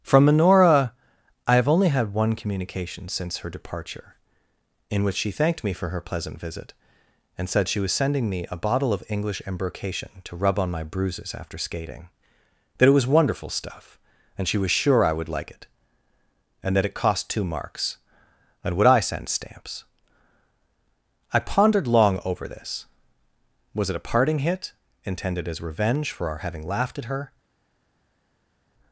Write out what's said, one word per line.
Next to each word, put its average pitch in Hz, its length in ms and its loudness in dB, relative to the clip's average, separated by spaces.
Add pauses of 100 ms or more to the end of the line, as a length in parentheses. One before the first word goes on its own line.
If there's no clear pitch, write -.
From 135 240 8
Minora 156 680 6 (540)
I 123 80 4
have 123 120 4
only 175 220 4
had 120 240 0
one 110 220 2
communication 92 720 -6
since 87 300 -6
her - 120 -8
departure, - 680 -10 (720)
in 101 140 2
which 98 120 0
she - 160 -2
thanked 165 320 -2
me 101 100 -2
for 90 160 -4
her 87 120 -4
pleasant 85 380 -8
visit, 85 340 -10 (640)
and 92 120 -6
said 98 180 2
she - 120 -2
was 95 140 -2
sending 135 360 0
me 98 200 -4
a 90 80 -8
bottle 120 360 0
of 95 160 -4
English 104 380 -4
embrocation 92 600 -6 (140)
to - 120 -12
rub 98 240 0
on 92 100 0
my 85 140 -4
bruises 92 500 -4
after - 240 -12
skating; 82 520 -10 (680)
that 131 100 8
it 139 80 6
was 123 80 4
wonderful 135 440 0
stuff, - 500 -12 (380)
and 95 100 -2
she - 100 -2
was 98 140 0
sure 123 340 4
I 80 80 2
would 80 160 -6
like 76 220 -6
it; - 160 -20 (960)
and 95 120 0
that 95 100 4
it 101 100 -6
cost - 340 0
two 107 140 -2
marks, - 540 -6 (680)
and 90 120 -2
would 101 120 6
I 123 140 6
send - 280 -8
stamps. - 540 -10 (1500)
I 120 80 2
pondered 202 460 2
long 110 400 6
over 90 220 -4
this. - 400 -12 (880)
Was 101 160 0
it 87 40 -2
a 85 100 -8
parting 139 340 2
hit, 170 340 -4 (300)
intended 90 440 -4
as 82 140 -6
revenge 107 500 -2
for 87 160 -6
our 78 120 -6
having 80 260 -8
laughed 104 320 -4
at 127 80 -10
her? 139 260 -10 (1600)